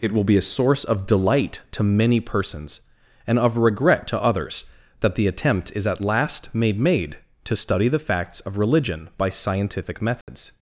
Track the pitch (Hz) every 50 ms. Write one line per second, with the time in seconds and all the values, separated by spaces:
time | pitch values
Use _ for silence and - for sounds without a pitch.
0 | - 104 104 110 101 98 104 95 - - - - 123 131 143 139 - - 113 98
1 | 95 - 107 95 95 98 123 143 104 - - - - _ - - 107 101 101 104
2 | 110 120 120 113 - - - 104 92 - - 76 76 76 - - _ _ _ _
3 | _ _ _ _ _ - 117 120 120 120 113 117 117 113 104 95 131 175 156 104
4 | - - 104 98 104 117 107 95 73 69 - - - - - - _ _ _ _
5 | - 104 - - 107 95 87 - - 151 113 92 85 - - 104 95 104 92 -
6 | 98 101 107 117 143 151 - - - - - 113 117 110 101 104 127 175 180 113
7 | 82 76 - - - _ _ _ _ - 110 - - - 98 92 104 123 147 147
8 | - - 98 90 87 - - - - 98 98 101 104 110 139 160 135 113 82 78
9 | 80 - _ - 95 95 - - - 104 95 98 101 98 - 98 87 - 85 -
10 | 107 113 123 - _ - 127 - - - _ _ _ _